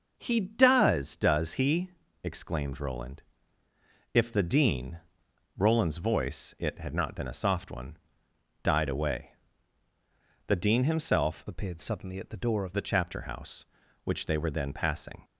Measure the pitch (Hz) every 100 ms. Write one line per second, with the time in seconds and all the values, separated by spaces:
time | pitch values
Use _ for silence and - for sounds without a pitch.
0 | _ _ - 233 180 - 254 262 170 80
1 | 69 - 92 76 80 - 135 165 185 _
2 | _ _ - - - 80 71 65 71 62
3 | 62 67 _ _ _ _ _ _ _ _
4 | _ 120 113 107 85 139 131 65 64 80
5 | _ _ _ _ _ - 101 117 87 80
6 | 101 95 65 - - - 80 - 80 78
7 | 78 - 65 - 101 90 - - 64 -
8 | _ _ _ _ _ _ - 78 76 67
9 | 76 64 - _ _ _ _ _ _ _
10 | _ _ _ _ - 95 104 117 131 160
11 | - 87 76 - - 87 98 85 - 104
12 | 95 95 - 98 120 107 95 101 - 98
13 | 87 - - 58 - - - _ _ _
14 | - 87 - 78 78 76 69 - 80 73
15 | - - -